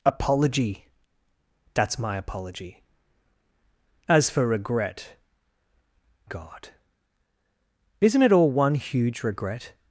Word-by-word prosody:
Apology! 140 -6 0 0.9
that's - - 0
my 110 -4 -4
apology 95 -2 -12 1.3
As 155 -3 +5
for 130 -5 0
regret. 115 0 -4 1.1
God! - - -15 1.3
isn't 260 +6 +5
it 250 - +5
all 170 -5 +6
one 140 +2 +2
huge 120 -3 -3
regret? 110 0 -7
120 Hz, 85 wpm, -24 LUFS, 105-145 Hz, 1.3 s, all